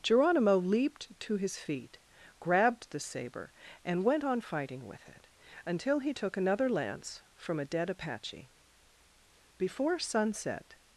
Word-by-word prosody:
Geronimo 240 - +7
leaped 225 +6 0
to 215 -3 -1
his 195 -1 -3
feet, 140 -7 -7 0.4
grabbed 215 +8 +4
the 150 - -6
saber, 120 -4 -8 0.3
and 180 +1 -1
went 285 +5 +4
on 255 -3 +1
fighting 135 - -6
with - - -16
it - - -22 0.4
until 245 - +1
he 295 +1 -2
took 205 -7 -4
another 195 +7 +3
lance - - -3
from 170 -3 -4
a 140 - -3
dead 170 +4 -2
Apache. 190 - -7 1.1
Before 270 - 0
sunset 215 -6 -2
200 Hz, 135 wpm, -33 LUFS, 175-255 Hz, 1.1 s, Geronimo